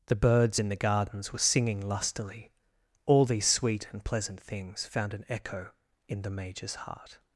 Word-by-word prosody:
The - - +2
birds 115 -1 +5
in 105 -2 0
the 100 - -2
gardens 105 0 -1
were - - -9
singing 115 -6 +4
lustily. 100 +2 -4 0.5
All 140 -1 +8
these 110 -5 0
sweet 105 -1 +3
and 105 - -12
pleasant 95 -1 -4
things 100 0 -8
found 105 -3 -4
an 105 +2 -10
echo 115 -5 -7 0.4
in 100 - -6
the 100 - -6
major's 95 -1 -8
heart. - - -13
105 Hz, 170 wpm, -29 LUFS, 100-115 Hz, 0.5 s, All